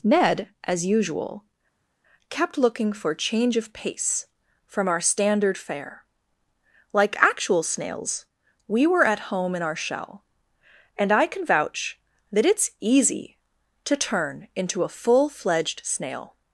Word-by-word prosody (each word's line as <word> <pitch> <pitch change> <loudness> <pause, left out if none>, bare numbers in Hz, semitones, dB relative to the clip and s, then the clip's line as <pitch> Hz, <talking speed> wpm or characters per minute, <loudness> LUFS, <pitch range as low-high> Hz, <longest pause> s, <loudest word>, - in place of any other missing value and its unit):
Ned, 225 - +3
as 180 -1 -2
usual, 205 0 -1 0.8
kept 345 -2 -2
looking 230 -4 +1
for 195 -6 -3
change 235 +8 0
of 220 -1 -3
pace 485 0 -2 0.4
from 200 -3 -2
our 170 -1 +1
standard 205 +2 +3
fare. - - -10 0.9
Like 205 -1 +3
actual - - +4
snails, - - -4 0.4
we 230 +8 +3
were 345 -1 +5
at 210 -5 0
home 180 -2 -2
in 175 - -4
our 160 -1 -3
shell, - - -7 0.7
and 205 0 +1
I 285 +9 +6
can 370 0 -8
vouch - - 0 0.3
that 215 +7 +3
it's 410 +2 +3
easy 250 +4 +2 0.5
to 285 - +2
turn 200 - -3
into 180 -1 -2
a - - -4
full 255 +5 +3
fledged 175 - -2
snail. - - -5
210 Hz, 135 wpm, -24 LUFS, 190-275 Hz, 0.9 s, I